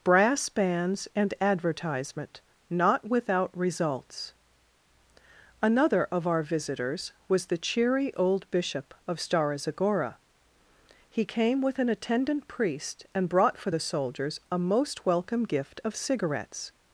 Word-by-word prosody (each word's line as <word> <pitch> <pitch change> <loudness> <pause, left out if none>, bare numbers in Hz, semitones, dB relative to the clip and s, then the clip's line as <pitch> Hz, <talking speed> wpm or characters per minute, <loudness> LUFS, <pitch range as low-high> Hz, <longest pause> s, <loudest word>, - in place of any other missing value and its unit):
Brass 205 +11 +6
bands 185 -2 0
and 205 -1 +1
advertisement 160 -7 -2 0.3
not 175 +4 +3
without 205 -7 +1
results! 175 -7 -3 1.3
Another 245 +9 +5
of 175 -1 -3
our 165 -2 +2
visitors 150 -2 -3
was 185 -1 +2
the 175 - -1
cheery 250 +9 +1
old 190 +2 +1
Bishop 175 -7 -2
of 175 -3 -4
Stara 150 -5 +1
Zagora. 185 +7 -1 0.9
He 225 - -1
came 235 +5 +1
with 265 -1 0
an 255 -2 +2
attendant 255 +6 0
priest 165 - -3
and 190 -2 0
brought 185 +3 +4
for - - -4
the 165 -4 0
soldiers 145 -1 -3
a 180 - 0
most 210 +12 0
welcome 185 +7 +1
gift 145 -9 -4
of 220 -1 -4
cigarettes. 180 - -3
180 Hz, 130 wpm, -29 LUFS, 160-220 Hz, 1.3 s, Brass